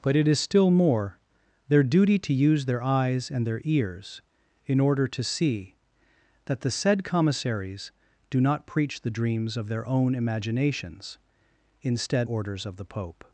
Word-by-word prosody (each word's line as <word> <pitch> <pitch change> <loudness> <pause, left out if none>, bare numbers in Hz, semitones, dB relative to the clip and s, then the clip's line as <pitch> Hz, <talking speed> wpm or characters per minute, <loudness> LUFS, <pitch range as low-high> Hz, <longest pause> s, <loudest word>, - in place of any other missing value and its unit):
"But 135 0 +1
it 150 0 +4
is 150 -3 +4
still 190 +5 +4
more 120 - +3 0.5
their 145 0 +6
duty 200 +9 +5
to 150 - -2
use 145 +1 +3
their 125 -2 -2
eyes 130 -1 0
and 125 -4 -2
their 115 0 -4
ears, 105 - -3 0.4
in 135 -1 +1
order 140 -1 +3
to 125 - -6
see 105 - -2 0.7
that 135 -5 -4
the 135 - -2
said 200 - +2
commissaries 125 - -2 0.4
do 130 - +1
not 145 +3 +1
preach 150 -3 -3
the 120 - -4
dreams 115 0 -3
of 110 -3 -5
their 115 +1 -5
own 130 0 +1
imaginations 115 - -3 0.7
instead 120 0 -1
orders 105 -4 -6
of 100 -3 -10
the 100 - -12
pope. 90 -2 -11
130 Hz, 160 wpm, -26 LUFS, 110-145 Hz, 0.7 s, their